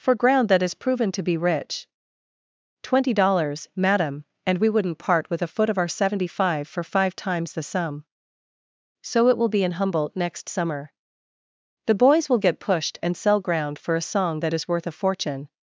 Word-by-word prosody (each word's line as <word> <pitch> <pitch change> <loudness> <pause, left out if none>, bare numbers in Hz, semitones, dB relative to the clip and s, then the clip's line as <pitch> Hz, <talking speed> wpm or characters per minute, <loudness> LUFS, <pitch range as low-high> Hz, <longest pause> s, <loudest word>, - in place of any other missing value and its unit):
For 255 - +3
ground 250 0 +4
that 185 -2 +5
is 180 -1 -1
proven 245 -1 -1
to 190 - -4
be 175 -2 0
rich. 175 - -2 0.9
Twenty 260 -1 +2
dollars, 180 -7 +1
Madam 185 -7 +1 0.2
and 185 0 +3
we 220 +4 +3
wouldn't 205 -7 0
part 170 -4 +1
with 170 0 -2
a - - -2
foot 215 +6 0
of 215 - -1
our 175 -1 +1
seventy 195 0 -2
five 165 -7 0
for 175 +1 -5
five 190 +1 0
times 170 -4 -4
the 160 - -5
sum. 150 -2 -5 1.0
So 235 +1 +3
it 250 - +4
will 230 0 +2
be 205 -2 +1
in 180 -1 0
Humboldt 170 -5 -2
next 175 -2 -4
summer. 155 -5 -4 1.0
The 220 - +4
boys 280 +8 +5
will 250 -3 +4
get 185 -5 +2
pushed 180 -5 -1
and 175 +1 0
sell 210 +3 +3
ground 155 -5 -2
for 165 - -3
a 165 - 0
song 175 -4 -1
that 160 +1 -1
is 160 - -4
worth 170 -1 -2
a - - -3
fortune. 155 -6 -3
180 Hz, 195 wpm, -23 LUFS, 165-205 Hz, 1.0 s, that